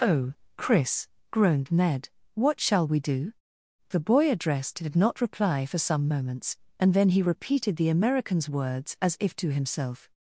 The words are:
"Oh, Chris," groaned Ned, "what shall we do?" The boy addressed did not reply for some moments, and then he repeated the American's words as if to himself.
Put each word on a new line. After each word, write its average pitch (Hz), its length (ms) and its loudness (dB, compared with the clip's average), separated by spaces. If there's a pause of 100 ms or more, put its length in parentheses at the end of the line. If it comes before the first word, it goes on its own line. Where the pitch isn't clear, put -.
"Oh, 139 300 0 (240)
Chris," - 500 0 (220)
groaned 160 420 2
Ned, 165 380 0 (240)
"what 269 260 0
shall 175 280 0
we 151 120 2
do?" 143 340 -4 (560)
The 180 100 -2
boy 285 320 2
addressed 147 460 -4
did 151 180 -6
not 185 260 2
reply 175 440 -2
for 156 120 -6
some 147 300 0
moments, 131 500 -4 (220)
and 185 140 4
then 196 160 4
he 185 120 4
repeated 180 540 0
the 160 140 2
American's 185 600 0
words 135 520 -4
as 185 180 0
if 202 180 -2
to 156 140 -2
himself. 135 580 -4 (160)